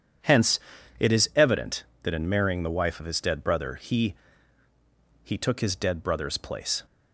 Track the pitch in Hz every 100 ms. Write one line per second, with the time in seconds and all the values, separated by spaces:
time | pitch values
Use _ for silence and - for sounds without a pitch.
0 | _ _ - 135 113 - - - - -
1 | 110 113 - - 147 110 57 - - _
2 | - 80 82 101 98 90 82 85 87 -
3 | 82 78 90 76 85 82 67 64 - 120
4 | 113 - _ _ _ _ _ _ _ _
5 | _ _ - 101 - 120 110 92 95 85
6 | 87 80 71 - - 52 - - - _
7 | _